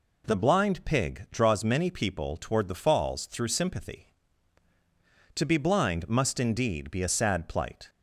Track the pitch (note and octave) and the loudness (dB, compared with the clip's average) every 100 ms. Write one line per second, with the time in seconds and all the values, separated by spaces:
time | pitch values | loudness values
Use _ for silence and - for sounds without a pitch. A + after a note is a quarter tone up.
0 | _ _ - G#3+ C3 F3+ G3+ F#3 - D3 | _ _ -4 2 4 4 2 0 0 0
1 | D2+ - - - A2+ G#2+ A2 B2+ F3+ F3+ | 0 -6 -12 2 4 4 2 0 0 -2
2 | G#2 - C#2+ D2+ - A2 F#2 F#2 D#3 C#3 | -4 -2 -6 -6 -2 0 0 -2 2 2
3 | C2+ C2+ - - A#2 - F3+ - - - | 0 -4 -10 -6 -4 -2 -2 -4 -12 -16
4 | _ _ _ _ _ _ _ _ _ _ | _ _ _ _ _ _ _ _ _ _
5 | _ _ _ - D3+ E3 D3+ G3+ A#2+ E2+ | _ _ _ -4 0 2 2 2 2 0
6 | F2 A#2 C3 - A#2+ G#2+ B2+ D#2 C#2 F#2 | 0 0 0 0 0 0 -2 -4 -6 -4
7 | F2+ - A2 F2+ D#2+ - B1 - - _ | -2 0 2 0 -2 -4 -4 -10 -20 _